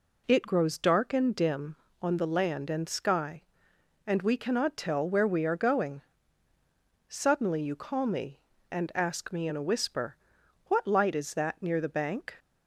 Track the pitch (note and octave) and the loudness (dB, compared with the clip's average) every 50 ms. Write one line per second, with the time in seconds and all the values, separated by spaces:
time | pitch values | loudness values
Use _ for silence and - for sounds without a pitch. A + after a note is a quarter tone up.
0 | _ _ _ _ _ - A#3+ B3+ - - F#3+ F3 E3 D#3+ - - - F3 E3 F#3+ | _ _ _ _ _ 4 4 4 4 2 2 4 4 2 0 2 4 4 4 4
1 | B3+ _ - C4 C4 B3+ G#3+ - E3+ D#3+ D3 C#3 D3 D3+ D#3+ _ _ _ _ _ | 4 _ 0 2 2 2 2 2 2 2 2 -2 -6 -10 -12 _ _ _ _ _
2 | - F3 F3 E3+ E3 D#3+ D#3+ F3 F#3+ F3 D3+ C#3+ C#3 C#3+ D#3+ D#3 D#3+ - - - | -2 -2 0 0 0 0 2 2 2 2 0 -4 -4 -4 -2 -2 -2 -4 -6 -2
3 | - G#3 F#3 E3+ D3+ D3 E3 D#3+ _ _ _ _ _ _ _ _ _ _ _ _ | 0 0 0 0 0 -6 -10 -16 _ _ _ _ _ _ _ _ _ _ _ _
4 | _ G#3+ G3 G3 F3+ G#3+ B3 B3 - A#3+ B3+ A#3+ C4+ D#4 - - - F3 D3+ C#3+ | _ -2 0 0 2 0 0 0 0 -2 0 0 0 -2 -4 -4 -4 -2 -2 0
5 | D3+ F3+ G3 G3 G#3+ G#3+ F3+ E3 D#3+ D#3+ E3+ E3+ - A#3+ C#4 C4+ E3+ C#3 C#3 C#3+ | 0 0 2 2 2 2 2 0 0 0 0 2 2 2 2 2 -2 -4 -6 -12
6 | _ _ _ _ _ _ _ _ _ _ _ _ _ _ _ _ _ _ _ _ | _ _ _ _ _ _ _ _ _ _ _ _ _ _ _ _ _ _ _ _
7 | _ _ - - - C#4 D4 C#4+ A#3+ F#3 E3 D#3 D3+ C#3+ D3 - - - C#4 C4 | _ _ -12 -2 2 2 2 2 2 0 0 0 -2 -4 -4 -6 -8 -6 -4 -2
8 | C4+ A#3+ F#3 C3+ A2+ C#3 C#3 _ _ _ _ _ _ _ - F3 E3+ D#3+ - F#3 | -2 0 -2 -2 -4 -6 -12 _ _ _ _ _ _ _ -4 -4 -4 -2 -2 -2
9 | F3+ E3+ E3 - - - F3+ E3+ E3 D#3+ D3+ D3 C#3+ D#3+ A3 A#3+ - - _ C#3 | -2 -2 -2 -6 -10 -8 -6 -4 -2 -2 -2 -4 -2 -2 -2 -2 -2 -4 _ -4
10 | A#2+ B2+ - _ _ _ _ _ _ _ _ _ _ _ F#4+ A#4 - G3+ G#3 F#3+ | -4 -4 -8 _ _ _ _ _ _ _ _ _ _ _ 0 0 2 2 2 2
11 | G3+ G3 D3+ D3+ C#3+ - - D#3 D3+ D#3+ - _ F#3+ E3+ E3+ E3 D#3 D3+ - D3+ | 2 2 0 -2 -4 -4 -4 -2 -2 -2 -4 _ -4 -2 -2 0 -2 -2 -2 -2
12 | D3+ C#3+ F#3 C#4 - - - - _ _ _ _ _ | -2 -2 -4 -6 -10 -12 -18 -20 _ _ _ _ _